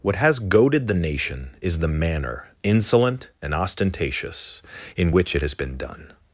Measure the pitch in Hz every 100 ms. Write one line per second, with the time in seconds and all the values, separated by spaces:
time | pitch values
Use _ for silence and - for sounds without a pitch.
0 | 98 95 151 139 101 107 135 147 113 92
1 | 80 71 - 65 65 - 92 82 80 78
2 | 82 80 64 60 - _ 101 110 107 120
3 | 123 127 - _ 73 76 92 - 98 -
4 | 73 - - - - - - - - -
5 | 87 87 87 82 73 - 67 65 65 -
6 | - - _